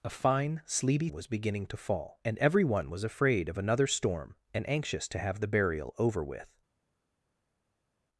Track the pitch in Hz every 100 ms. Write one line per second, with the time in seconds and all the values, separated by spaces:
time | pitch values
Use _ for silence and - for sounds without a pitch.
0 | - - 131 135 143 160 - - 131 143
1 | 165 - - 107 107 101 95 - - 92
2 | - - 117 107 147 196 165 101 71 87
3 | 110 - 139 110 80 90 101 120 135 -
4 | 107 85 67 - _ 110 - 147 113 95
5 | - 90 98 98 107 107 95 78 64 -
6 | 117 95 71 62 - _ _ _ _ _
7 | _ _ _ _ _ _ _ _ _ _
8 | _